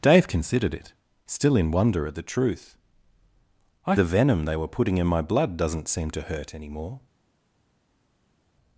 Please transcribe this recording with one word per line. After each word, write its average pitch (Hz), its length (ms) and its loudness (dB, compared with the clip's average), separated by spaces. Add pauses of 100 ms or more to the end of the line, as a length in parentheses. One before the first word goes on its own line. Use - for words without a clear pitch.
Dave 170 260 6
considered 92 460 -2
it, - 200 -16 (340)
still - 280 0
in 82 140 2
wonder 87 380 2
at 76 80 -10
the 90 80 -10
truth. - 520 -4 (1080)
"I 180 100 0
the 95 100 4
venom 92 400 2
they 78 140 -2
were 80 180 -6
putting 107 220 2
in 87 80 2
my 85 160 2
blood 104 340 -2
doesn't 80 320 -4
seem 80 220 -4
to 78 100 -8
hurt 76 340 -10
any 76 140 -14
more." 80 320 -12 (1800)